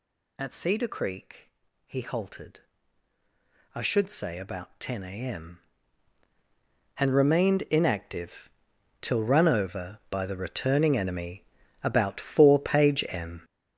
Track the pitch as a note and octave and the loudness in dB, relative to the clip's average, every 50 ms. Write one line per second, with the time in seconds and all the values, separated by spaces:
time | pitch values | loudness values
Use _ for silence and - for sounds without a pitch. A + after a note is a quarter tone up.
0 | _ _ _ _ _ _ _ - C#3 C3 - - - E3+ G3+ G#3+ B3+ - - - | _ _ _ _ _ _ _ -10 -10 -8 -8 -4 -2 -2 0 0 -2 -6 -4 -4
1 | A#2+ G2 F#2 G2 _ _ - - _ _ _ _ _ _ _ _ _ _ - C3 | -4 -4 -4 -8 _ _ -20 -20 _ _ _ _ _ _ _ _ _ _ -8 -8
2 | A#2+ - - A#2 G2+ F#2+ - - D#2 - - - _ _ _ _ _ _ _ _ | -6 -4 -6 -6 -6 -8 -12 -16 -18 -18 -20 -20 _ _ _ _ _ _ _ _
3 | _ _ _ _ _ _ _ _ _ _ _ _ _ _ _ A#2+ A2+ - - G3+ | _ _ _ _ _ _ _ _ _ _ _ _ _ _ _ -6 -4 0 0 0
4 | G3 - - - G#2 F2+ E2+ F2+ G2 G2 G#2+ F2+ - _ _ _ - - B2+ G#2 | 0 0 -6 -6 -6 -6 -6 -8 -8 -8 -8 -10 -10 _ _ _ -8 -6 -6 -6
5 | F#2+ F#2 F#2+ G#2 B2+ C3 G#2+ E2 E2 E2 F2 - _ _ _ _ _ _ _ _ | -8 -8 -8 -8 -6 -6 -6 -8 -10 -12 -18 -20 _ _ _ _ _ _ _ _
6 | _ _ _ _ _ _ _ _ _ _ _ _ _ _ _ _ _ _ _ - | _ _ _ _ _ _ _ _ _ _ _ _ _ _ _ _ _ _ _ -2
7 | C#3 C#3 C3 C#3 C#3 C#3+ D#3 E3+ F#3 G3 G3 F#3+ - - - D#3 E3+ D3 G#2+ G2 | 0 2 4 4 4 4 4 4 4 2 2 0 0 0 0 2 2 2 0 -2
8 | - _ - F2 F2 E2+ - - - _ _ _ _ _ _ _ _ _ _ _ | -6 _ -8 -8 -8 -10 -14 -20 -20 _ _ _ _ _ _ _ _ _ _ _
9 | - - C3 A2+ A2 A2+ C3 D#3 F3 E3+ B2+ G#2+ G2 F#2 - G2 F2 F#2 G#2+ - | -4 -2 -2 0 2 4 4 4 6 4 4 2 0 -2 -6 -10 -10 -10 -12 -16
10 | _ _ F#2+ G2 F#2+ F#2 G2 F#2 F#2 - _ - - C3 C3+ D3 D#3 D#3 C#3 A2 | _ _ -6 -4 -4 -4 -4 -6 -6 -6 _ -4 0 0 2 2 2 2 2 2
11 | F#2+ F#2 F2+ F2+ F2 F2 F2+ - _ _ _ _ _ _ _ _ - C3 A#2 A#2+ | 0 -2 -4 -4 -6 -8 -10 -14 _ _ _ _ _ _ _ _ -6 0 2 2
12 | G#2 G2+ - - - - - - D3+ C#3+ C#3+ C#3 C#3+ - - D3 D3 D3 C#3+ - | 0 0 -4 -10 -16 -4 6 8 8 10 8 6 2 0 2 4 4 4 2 0
13 | - - - F2 E2+ E2+ E2+ E2+ - _ _ _ _ _ _ | -4 -4 -6 -8 -8 -8 -10 -14 -16 _ _ _ _ _ _